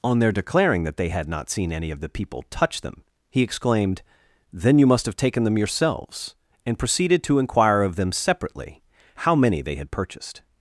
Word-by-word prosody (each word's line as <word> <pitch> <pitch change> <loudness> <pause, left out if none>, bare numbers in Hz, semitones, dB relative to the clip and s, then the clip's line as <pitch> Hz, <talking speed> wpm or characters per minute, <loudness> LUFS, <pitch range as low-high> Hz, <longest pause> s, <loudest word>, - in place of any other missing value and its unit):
On 120 0 +2
their 115 -1 +4
declaring 110 - +2
that 75 - -6
they 90 -3 -3
had 85 -2 -5
not 80 -2 -7
seen 90 -5 -3
any 80 0 -6
of 75 -2 -9
the 80 - -8
people - - -9
touch - - -1
them, - - -13 0.3
he 130 - +2
exclaimed, 110 -6 -1 0.5
"Then 130 +6 +4
you 140 - +8
must 125 -3 +4
have 110 -5 -5
taken 125 -1 0
them 110 0 +1
yourselves"; 105 -1 -2 0.3
and 115 -2 -3
proceeded 180 +7 +2
to 140 -1 +3
inquire 110 -5 +4
of 95 -2 -2
them 95 -2 -2
separately, - - -3 0.3
how 165 0 +2
many 115 - +3
they 75 -2 -6
had 70 0 -11
purchased. - - -9
110 Hz, 200 wpm, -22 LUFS, 85-125 Hz, 0.5 s, you